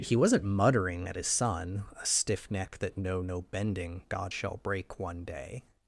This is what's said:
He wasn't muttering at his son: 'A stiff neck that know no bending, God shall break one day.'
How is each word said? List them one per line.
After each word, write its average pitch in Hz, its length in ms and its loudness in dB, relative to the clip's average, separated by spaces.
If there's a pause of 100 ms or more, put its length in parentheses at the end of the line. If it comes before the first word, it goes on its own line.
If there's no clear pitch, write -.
He - 140 2
wasn't 160 280 6
muttering 98 640 4
at 92 80 -6
his - 120 -4
son: 98 560 0 (180)
'A - 60 -10
stiff - 420 0
neck 95 300 -4
that 95 180 -4
know 92 240 0
no 90 220 -4
bending, 90 640 -4
God 92 240 -4
shall - 320 -6
break 98 340 -4
one 87 280 -6
day.' 90 400 -10 (220)